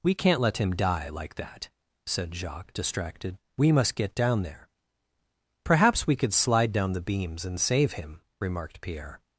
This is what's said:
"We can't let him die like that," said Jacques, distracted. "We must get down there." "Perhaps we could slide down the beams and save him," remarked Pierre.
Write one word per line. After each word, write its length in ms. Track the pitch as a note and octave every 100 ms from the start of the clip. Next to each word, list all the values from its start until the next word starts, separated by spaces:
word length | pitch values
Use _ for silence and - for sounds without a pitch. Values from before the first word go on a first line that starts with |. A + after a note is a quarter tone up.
"We 120 | F3
can't 260 | F#3+ F3+ D3+
let 180 | A#2 -
him 160 | G2
die 360 | F2 F#2+ E2+ D2+
like 260 | D#2 D#2 -
that," 320 | - - - _ _ _ -
said 280 | - E2+
Jacques, 400 | E2+ F2 D#2 -
distracted. 640 | - - - E2 - F#2+ F#2 _ -
"We 140 | D3+
must 240 | D3 A2+ -
get 180 | G2+
down 280 | - B2 A#2
there." 280 | F2 D2+ - _ _ _ _ _ _ _ _ _
"Perhaps 420 | - D#3+ A3+ A3+ -
we 100 | C#3
could 180 | A#2
slide 380 | - - A2+ A2+
down 220 | G#2 F#2+
the 80 | F2+
beams 420 | F2 G2 F2 E2
and 160 | F#2 F2+
save 340 | - B2+ D3
him," 280 | - D2+ D#2 _ _
remarked 420 | F#2+ F2 D#2 -
Pierre. 380 | - D#2 D2+ - _